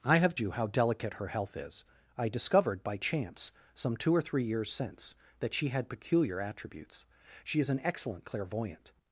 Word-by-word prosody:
I 155 +6 +7
have 175 0 +4
you 105 -5 -1
how 115 +4 -1
delicate 115 +1 +1
her - - -6
health - - -4
is. - - -6 0.3
I 120 -2 0
discovered, 120 - +4
by 105 0 -4
chance, - - +2 0.2
some 120 -3 +3
two 160 +8 +3
or 170 - +4
three 140 -4 -1
years 110 -2 0
since, - - +1 0.3
that - - -3
she 150 - +2
had 130 -2 -2
peculiar 155 - +1
attributes. 100 - -8 0.4
She 155 - 0
is 140 -2 +4
an 135 -1 +1
excellent 175 +1 0
clairvoyant. 105 -4 -6
120 Hz, 185 wpm, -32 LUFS, 105-150 Hz, 0.4 s, I